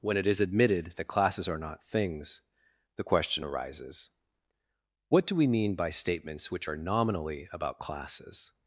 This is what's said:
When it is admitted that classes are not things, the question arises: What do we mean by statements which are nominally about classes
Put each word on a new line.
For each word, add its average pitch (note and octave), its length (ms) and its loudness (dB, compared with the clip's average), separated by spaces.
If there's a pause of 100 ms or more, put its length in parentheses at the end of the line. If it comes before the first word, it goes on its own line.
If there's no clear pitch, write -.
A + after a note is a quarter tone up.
When G#2 160 0
it F#2+ 100 2
is G2+ 140 4
admitted F#2+ 560 4
that E2+ 80 -6
classes G2 420 2
are E2 120 -2
not D#2 240 -8
things, F2 580 -2 (560)
the - 60 -6
question D2+ 420 2
arises: C2+ 680 -8 (1000)
What F3+ 180 6
do G3+ 80 -2
we D#3+ 100 6
mean A2 300 4
by E2+ 140 -2
statements D#2+ 600 -4
which - 180 -6
are D#2 80 -4
nominally E2 760 -2
about D2 280 -6
classes - 720 -10 (140)